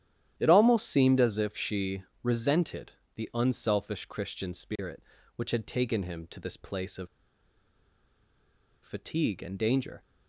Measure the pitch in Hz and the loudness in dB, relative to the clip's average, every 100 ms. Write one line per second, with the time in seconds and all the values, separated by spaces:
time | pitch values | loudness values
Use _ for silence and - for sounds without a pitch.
0 | _ _ _ _ 127 185 233 233 - 143 | _ _ _ _ 6 8 8 4 2 4
1 | 131 131 120 104 107 - - 104 95 95 | 6 6 4 2 -2 -4 -4 -2 -2 -4
2 | - _ 120 117 117 160 170 - - _ | -8 _ -2 0 2 2 0 -6 -12 _
3 | _ - 110 117 127 123 117 104 - 101 | _ -10 -6 0 0 0 0 0 -2 -10
4 | - - 101 - 92 87 - 110 92 73 | -8 -8 -8 -6 -8 -8 -8 -8 -8 -10
5 | _ _ _ - 120 117 - 123 127 110 | _ _ _ -8 -4 -4 -4 -4 0 -2
6 | 90 85 82 - 90 - - 95 95 - | -2 -6 -10 -10 -8 -10 -8 -6 -6 -8
7 | 90 _ _ _ _ _ _ _ _ _ | -12 _ _ _ _ _ _ _ _ _
8 | _ _ _ _ _ _ _ _ - 104 | _ _ _ _ _ _ _ _ -12 -12
9 | - 160 143 95 85 95 113 135 - - | -6 -2 -2 -2 -8 -2 0 0 -2 -14
10 | _ _ | _ _